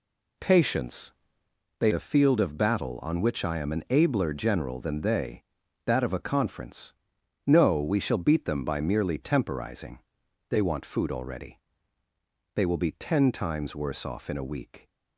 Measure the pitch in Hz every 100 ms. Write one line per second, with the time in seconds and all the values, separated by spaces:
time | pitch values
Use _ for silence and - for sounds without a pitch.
0 | _ _ _ _ - 185 143 78 62 -
1 | - _ _ _ _ _ _ _ 110 85
2 | - 147 139 113 90 76 104 110 65 62
3 | 71 87 110 - 87 82 73 80 - 135
4 | 165 117 82 73 110 98 65 64 78 76
5 | 95 107 64 60 _ _ _ _ - 120
6 | 120 90 - 143 120 - 62 - - _
7 | _ _ _ _ - 160 127 78 76 98
8 | - 104 87 156 - 73 64 76 78 107
9 | 92 78 - 139 - 71 58 62 62 64
10 | _ _ _ _ _ 120 92 73 - -
11 | 78 65 64 62 - - _ _ _ _
12 | _ _ _ _ _ - 90 85 82 -
13 | - 156 135 - 87 78 73 76 73 67
14 | 69 58 - 71 67 71 - - _ _
15 | _